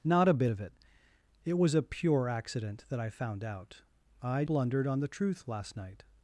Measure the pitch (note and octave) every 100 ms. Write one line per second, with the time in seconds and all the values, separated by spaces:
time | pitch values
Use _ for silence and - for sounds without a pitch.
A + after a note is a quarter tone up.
0 | D#3 F3 F#3 C#3 B2 G#2 G2 _ _ _
1 | _ _ _ _ E3+ F3 F3 D#3 C3 -
2 | E3+ C#3+ B2 A#2 - B2 G#2+ G2+ - B2
3 | A2 - A#2+ G#2 A2+ G2 F#2 - _ _
4 | _ _ B2 C3+ D3 D3+ B2 C3+ C3+ C3+
5 | C#3+ - G3+ F3+ - G#2+ G2+ G#2+ F#2 G2
6 | - _